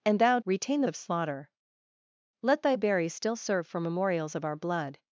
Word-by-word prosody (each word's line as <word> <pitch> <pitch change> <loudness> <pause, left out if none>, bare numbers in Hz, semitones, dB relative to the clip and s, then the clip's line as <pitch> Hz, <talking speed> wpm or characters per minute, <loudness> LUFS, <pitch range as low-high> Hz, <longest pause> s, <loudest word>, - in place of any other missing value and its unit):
And 210 0 +4
thou, 245 +2 +6
retain 260 +10 0
the 255 - +3
of - - -4
slaughter. 150 -5 -4 0.9
Let 280 +5 +3
thy 275 -3 +4
berries 190 -8 +1
still 220 +5 -2
serve 190 -7 -2
for 175 - -5
memorials 170 -2 -1
of - - -5
our 150 -1 -3
blood." 160 -4 -4
180 Hz, 185 wpm, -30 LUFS, 165-225 Hz, 0.9 s, thou